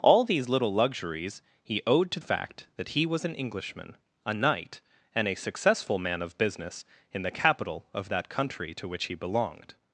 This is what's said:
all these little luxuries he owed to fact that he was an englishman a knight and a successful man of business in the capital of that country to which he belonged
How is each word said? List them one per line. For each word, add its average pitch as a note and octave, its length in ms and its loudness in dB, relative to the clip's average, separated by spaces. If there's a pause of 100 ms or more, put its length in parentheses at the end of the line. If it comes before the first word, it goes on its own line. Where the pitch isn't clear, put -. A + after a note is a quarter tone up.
all G3+ 240 8
these C#3+ 240 0
little B2 240 2
luxuries G2 680 -2 (220)
he G#2 220 -2
owed E3 260 4
to - 80 -4
fact - 560 -6
that - 140 -8
he D#3 160 0
was E3 180 -4
an E3 100 -4
englishman A2 640 -10 (280)
a G#2+ 80 -2
knight G#2+ 480 0 (340)
and A2 120 2
a F#2+ 80 0
successful - 640 0
man F2 240 -2
of F2 160 -8
business F#2 460 -2 (280)
in G2 100 -6
the F#2 100 -4
capital G2+ 600 0
of G2 160 -6
that F#2 200 -4
country B2+ 460 -4
to - 140 -10
which F2 180 -6
he F#2 80 -6
belonged F2 600 -4 (200)